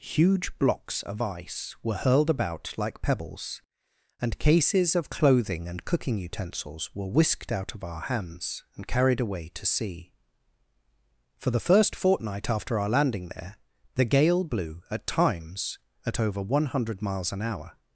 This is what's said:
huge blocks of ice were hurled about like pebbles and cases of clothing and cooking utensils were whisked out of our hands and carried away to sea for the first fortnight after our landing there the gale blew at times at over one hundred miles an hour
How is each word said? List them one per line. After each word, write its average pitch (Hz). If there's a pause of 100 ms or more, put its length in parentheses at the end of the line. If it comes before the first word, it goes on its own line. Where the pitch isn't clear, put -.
huge 185
blocks -
of 104
ice 90
were 110
hurled 143
about 92
like 107
pebbles 87 (580)
and 117
cases 170
of 175
clothing 104
and 87
cooking 131
utensils 82
were 95
whisked -
out 98
of 101
our 85
hands 95 (120)
and -
carried 127
away 95
to -
sea 87 (1200)
for -
the 113
first 208
fortnight 110
after 110
our 101
landing 113
there 92 (340)
the 131
gale 156
blew 87
at 107
times 92 (260)
at -
over 104
one 131
hundred 113
miles 98
an 98
hour 104 (180)